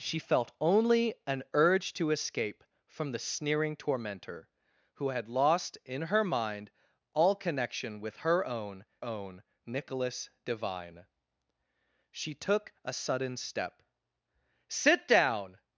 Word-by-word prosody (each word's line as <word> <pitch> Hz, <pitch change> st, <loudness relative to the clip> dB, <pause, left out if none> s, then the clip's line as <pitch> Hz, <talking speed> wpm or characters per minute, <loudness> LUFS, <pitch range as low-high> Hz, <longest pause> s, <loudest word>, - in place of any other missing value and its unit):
She 160 Hz, -, -2 dB
felt 125 Hz, -6 st, +1 dB
only 225 Hz, +7 st, +5 dB
an 135 Hz, -1 st, -2 dB
urge 175 Hz, +6 st, +5 dB
to 165 Hz, -4 st, -1 dB
escape 145 Hz, -8 st, -2 dB, 0.2 s
from 155 Hz, -3 st, -6 dB
the 115 Hz, -, -4 dB
sneering 150 Hz, +1 st, 0 dB
tormentor 115 Hz, -10 st, -5 dB, 0.5 s
who 140 Hz, -, -2 dB
had 125 Hz, -4 st, -4 dB
lost 145 Hz, +8 st, +2 dB
in 130 Hz, +4 st, -5 dB
her 210 Hz, +6 st, +3 dB
mind 110 Hz, -, -2 dB, 0.4 s
all 175 Hz, +6 st, +5 dB
connection 125 Hz, -, -3 dB
with 110 Hz, 0 st, -8 dB
her 170 Hz, +3 st, +3 dB
own 105 Hz, -4 st, -7 dB
own 100 Hz, -4 st, -8 dB, 0.2 s
Nicholas 125 Hz, 0 st, -4 dB
Devine. 90 Hz, -7 st, -6 dB, 1.1 s
She 155 Hz, -, -6 dB
took 205 Hz, +9 st, -1 dB
a 125 Hz, -, -5 dB
sudden 130 Hz, 0 st, -2 dB
step. -, -, -5 dB, 0.8 s
"Sit -, -, +5 dB
down!" 95 Hz, -4 st, +4 dB
130 Hz, 120 wpm, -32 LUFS, 110-160 Hz, 1.1 s, only